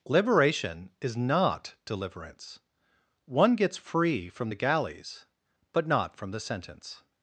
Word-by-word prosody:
Liberation 140 - +3
is 125 -4 -4
not 125 +4 +1
deliverance. - - -9 0.7
One 200 - +5
gets 190 -4 +1
free 165 - 0
from 115 +5 -6
the 110 - -5
galleys, 100 - -2 0.5
but 165 -1 +1
not 145 -3 +1
from 100 -2 -10
the 110 - -6
sentence. 110 -5 -10
135 Hz, 125 wpm, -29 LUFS, 110-170 Hz, 0.7 s, One